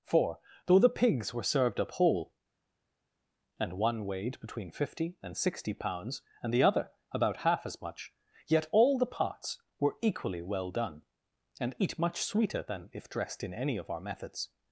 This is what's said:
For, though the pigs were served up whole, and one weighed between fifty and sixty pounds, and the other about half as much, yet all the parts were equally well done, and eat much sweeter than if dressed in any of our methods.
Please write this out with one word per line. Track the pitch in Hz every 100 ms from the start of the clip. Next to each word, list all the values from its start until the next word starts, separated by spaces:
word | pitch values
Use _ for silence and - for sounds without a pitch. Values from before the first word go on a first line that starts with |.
For, | - 165 98 82 _ -
though | - 185
the | 240
pigs | - 247 135 104
were | 120
served | - 139 123 110
up | 98
whole, | - 175 95 82 _ _ _ _ _ _ _ _ _ _ _ _ _
and | 104 92
one | 113 113
weighed | 101 95 107 -
between | 113 - 92
fifty | - 139 - 170 185
and | 90 175
sixty | 185 - -
pounds, | - 101 90 101 - _ _
and | 117
the | 123
other | 160 202 - _ _
about | 120 110 -
half | 165 170
as | - -
much, | 85 - - _ _ _ -
yet | 160 -
all | 208 254 262
the | 247
parts | - 120 - - - _ _
were | 143 -
equally | 226 - 117 87
well | 90 98 92
done, | 117 110 78 _ _ _ _ _ -
and | 127 -
eat | 175 -
much | 170 -
sweeter | - 208 226 87
than | - 92 90
if | 110 -
dressed | 113 98 -
in | 98
any | 95 143 110
of | -
our | 85
methods. | 95 - - - - _ _